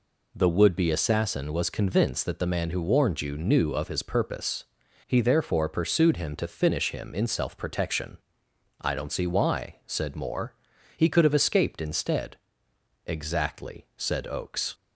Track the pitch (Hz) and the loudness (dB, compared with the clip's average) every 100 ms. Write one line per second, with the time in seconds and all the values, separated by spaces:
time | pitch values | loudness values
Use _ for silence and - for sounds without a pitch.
0 | _ _ _ 101 90 85 104 87 85 78 | _ _ _ 2 2 8 6 6 0 2
1 | - 107 110 - 71 78 87 - 101 185 | 2 0 0 -4 -2 -2 -2 0 2 2
2 | 156 64 - 85 90 87 85 90 85 131 | 2 0 -4 -2 0 0 0 -2 2 2
3 | 123 80 71 73 87 139 78 71 76 73 | 2 0 -4 -2 2 4 4 0 -2 -6
4 | - 123 110 - - - - _ _ _ | -2 -2 -2 -6 -6 -8 -12 _ _ _
5 | _ 127 113 151 - 80 78 - - - | _ 2 4 2 2 0 0 -2 -2 2
6 | 165 85 80 73 87 - 175 76 - 64 | 2 2 -4 -4 -6 0 2 2 -2 -4
7 | 55 85 117 - 67 - 82 - 92 - | -6 -2 -2 -2 -4 -4 -6 -2 -2 -2
8 | 50 - _ _ _ _ _ _ - 69 | -6 -12 _ _ _ _ _ _ -4 -4
9 | 73 - 90 90 151 85 - - - - | -4 -2 0 2 2 -2 -6 -14 -10 -6
10 | 76 71 65 60 117 _ _ _ _ - | -4 -4 -6 -6 -8 _ _ _ _ 0
11 | 160 - 156 143 - 196 151 - 78 78 | 2 4 4 2 2 2 0 -2 -6 -4
12 | - 151 57 - _ _ _ _ _ _ | -2 -2 -4 -12 _ _ _ _ _ _
13 | - 80 76 80 73 - - - - _ | -6 -6 -2 0 -2 -4 -12 -12 -18 _
14 | - 73 - 71 - - - - _ | -4 -2 -2 -6 -6 -8 -8 -10 _